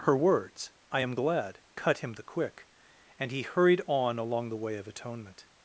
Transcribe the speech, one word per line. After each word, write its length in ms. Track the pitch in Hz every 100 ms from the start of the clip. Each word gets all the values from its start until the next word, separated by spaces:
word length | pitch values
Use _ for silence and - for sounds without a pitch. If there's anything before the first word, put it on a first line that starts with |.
Her 120 | - 135
words, 560 | 175 147 98 - - _ _
"I 100 | 139
am 160 | 127
glad," 460 | 123 139 165 101 - _ -
cut 240 | - 143
him 140 | 131
the 100 | 110
quick, 440 | - - 131 - - _ _ _ - -
and 140 | 131
he 120 | 135
hurried 380 | 120 - 180 180 165
on 320 | 139 127 117
along 300 | 113 120 117
the 80 | 110
way 180 | 110 104
of 120 | 98
atonement. 580 | - 123 117 104 92 - _